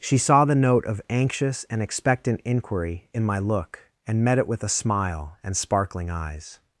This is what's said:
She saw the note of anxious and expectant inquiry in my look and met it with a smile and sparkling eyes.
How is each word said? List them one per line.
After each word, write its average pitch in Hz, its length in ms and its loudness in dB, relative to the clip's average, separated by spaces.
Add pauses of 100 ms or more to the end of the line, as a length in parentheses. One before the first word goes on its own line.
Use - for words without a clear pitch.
She 139 140 2
saw 143 280 6
the 143 100 2
note 127 320 4
of 104 120 -4 (120)
anxious 131 580 -2
and 110 100 -4
expectant 123 640 0
inquiry 92 680 -2
in 113 100 -2
my 104 140 0
look 98 540 -4 (160)
and 113 180 2
met 123 140 4
it - 80 0
with 117 160 -4
a 113 40 -4
smile 90 760 -2
and 92 120 -6
sparkling 92 540 -2
eyes. 78 500 -8 (200)